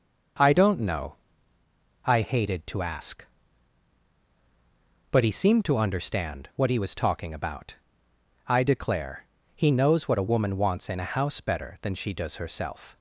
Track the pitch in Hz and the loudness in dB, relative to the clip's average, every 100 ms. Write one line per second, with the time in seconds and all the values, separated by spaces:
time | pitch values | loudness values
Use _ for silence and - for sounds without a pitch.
0 | _ _ _ - 143 147 202 196 101 78 | _ _ _ 4 6 8 6 4 0 -2
1 | 65 - _ _ _ _ _ _ _ _ | -4 -12 _ _ _ _ _ _ _ _
2 | - 120 107 127 104 90 - 101 87 76 | 2 2 2 0 0 -4 -4 -6 -6 -6
3 | - - - _ _ _ _ _ _ _ | -8 -10 -14 _ _ _ _ _ _ _
4 | _ _ _ _ _ _ _ _ _ _ | _ _ _ _ _ _ _ _ _ _
5 | _ 135 113 - 196 226 - 117 107 90 | _ 2 2 2 4 4 2 0 0 -2
6 | - 101 82 69 - - 131 123 95 - | -4 -4 -6 -10 -12 -2 0 0 -2 0
7 | 107 82 82 80 82 73 - - _ _ | 0 0 -6 -6 -6 -8 -14 -20 _ _
8 | _ _ _ _ - 123 131 135 - 90 | _ _ _ _ -2 0 2 0 0 -4
9 | 67 69 _ _ _ _ 151 127 139 160 | -4 -12 _ _ _ _ 2 4 4 2
10 | - 107 98 117 104 98 101 92 - 92 | 2 -2 2 0 0 0 0 -2 -6 -6
11 | 87 131 143 - - 82 67 - 107 92 | -4 -4 -2 -4 -4 -4 -6 -8 -6 -4
12 | - 92 80 - 82 - 82 - - - | -4 -4 -6 -6 -6 -4 -6 -8 -18 -20